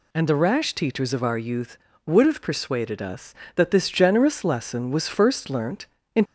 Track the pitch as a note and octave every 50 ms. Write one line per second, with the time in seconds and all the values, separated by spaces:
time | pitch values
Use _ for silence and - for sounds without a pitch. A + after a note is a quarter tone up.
0 | _ _ _ D#3+ E3 D3 D3+ C#3+ E3 F#3 A#3+ D4+ D#4+ - - - E3+ C3+ - -
1 | C3+ A#2+ C3+ B2 B2 A#2+ A#2+ A2+ A2+ A#2 A#2+ A#2+ A#2+ - - _ _ _ _ _
2 | _ - D#3+ G#3 C4+ D#4+ D4 - - - D3 - - - C#3 A#2+ A2+ G#2+ G#2+ G2
3 | G#2 F#2 F#2+ - - - - - - - _ - E3+ - - F#3+ - - - -
4 | F#3 F3+ G3+ A#3 C4 D4+ C#4+ - - E3+ C3+ A#2 - - - A#2+ B2 B2 C3+ D#3+
5 | - - - - G3+ B3 C4+ - - - C3+ A#2+ A2 A#2+ F#3+ - - _ _ _
6 | _ _ _ A3+ G#3 _